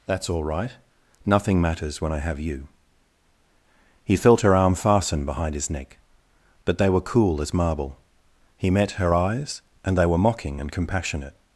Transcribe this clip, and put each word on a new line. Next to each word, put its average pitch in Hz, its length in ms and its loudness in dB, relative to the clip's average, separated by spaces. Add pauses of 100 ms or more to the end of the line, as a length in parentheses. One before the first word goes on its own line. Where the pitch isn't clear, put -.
"That's 95 240 -4
all 82 140 -2
right; 80 280 -4 (540)
nothing 101 360 2
matters 82 400 -2
when 80 100 -4
I 78 80 -4
have 76 200 -6
you." 71 280 -8 (1400)
He 101 120 2
felt 117 260 6
her 98 140 6
arm 92 200 4
fasten 87 500 0
behind 73 300 -4
his 71 140 -6
neck, 69 300 -10 (680)
but 87 120 0
they 98 120 2
were 92 120 2
cool 90 400 0
as 73 120 -6
marble; 78 440 -2 (600)
he 95 120 -2
met 101 220 2
her 87 240 2
eyes, 101 480 -2 (220)
and 92 140 0
they 87 80 4
were 85 120 2
mocking 90 440 0
and 71 120 -8
compassionate. 85 680 -6 (180)